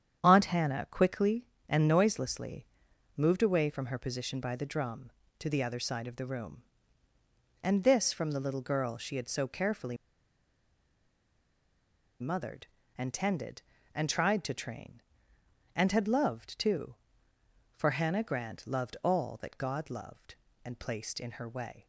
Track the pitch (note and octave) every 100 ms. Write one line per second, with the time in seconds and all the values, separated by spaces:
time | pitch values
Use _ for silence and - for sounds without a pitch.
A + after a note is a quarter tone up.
0 | _ _ F3 G3 - F3 D3+ C3+ - -
1 | F#3 - G3+ A3+ - _ - D3+ D#3 E3
2 | G#3+ - C3 - A#2+ - - _ _ _
3 | _ - D3+ F#3 A3 F3+ D3+ C#3+ B2 C3
4 | C3+ B2 - C3+ B2+ B2 C#3 D#3 B2+ A2+
5 | B2 _ _ _ D#3 C#3+ B2 A#2+ - A#2+
6 | A#2+ A#2+ C3 C3 G#2+ B2 _ _ _ _
7 | _ _ _ _ _ _ F3+ G3 G#3+ B3+
8 | - - D#3 C#3 C#3 C3+ B2+ C#3 B2 A2
9 | - C3+ B2 - C3 - F#3+ G#3+ B2+ A#2+
10 | _ _ _ _ _ _ _ _ _ _
11 | _ _ _ _ _ _ _ _ _ _
12 | _ _ C3 F3+ A2 - - _ _ -
13 | B2+ - G3 F3 A2+ B2 _ _ _ -
14 | D#3 - E3+ G#3 - E3 - A2+ - A#2
15 | _ _ _ _ _ _ _ - F#3 G#3
16 | G3+ B3+ B3 A2+ - - A3 A2+ B2 -
17 | _ _ _ _ _ _ _ - D3+ C3
18 | D#3+ F#3+ A3+ C3 A2+ G#2+ - C3 B2 -
19 | E3+ F#3 A#2 A2+ - - C3 C#3+ D#3 A#2
20 | - - - - _ _ A#2+ A#2+ - A2
21 | - - A#2+ - A#2 B2 A2+ -